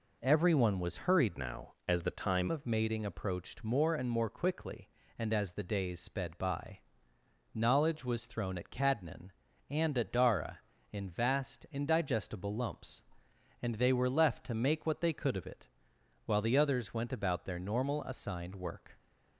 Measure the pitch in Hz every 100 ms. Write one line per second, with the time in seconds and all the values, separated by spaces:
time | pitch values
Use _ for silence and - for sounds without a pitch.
0 | _ _ 127 151 175 156 113 95 87 -
1 | - 185 113 85 64 58 - _ - 90
2 | 82 - 101 92 92 160 120 110 110 110
3 | 104 - 104 92 - - 110 127 160 156
4 | 127 117 113 - 180 - 95 - - _
5 | _ - 113 107 98 - 90 104 92 87
6 | - - 87 - 92 87 85 98 _ _
7 | _ _ _ _ _ 110 113 139 156 160
8 | 123 120 - - 95 92 - - 139 120
9 | 87 80 95 _ _ _ _ 147 160 123
10 | 107 120 127 92 80 87 _ _ _ 101
11 | 98 87 120 135 131 - - 139 143 160
12 | 147 117 - 101 101 107 117 - - -
13 | _ - _ _ _ _ 120 110 127 123
14 | 127 139 156 - - 113 131 156 160 151
15 | 170 156 143 101 - - - _ _ _
16 | _ _ - 107 110 131 147 127 110 113
17 | 117 120 98 87 - 87 92 113 139 147
18 | - - - 90 87 95 87 85 - -
19 | _ _ _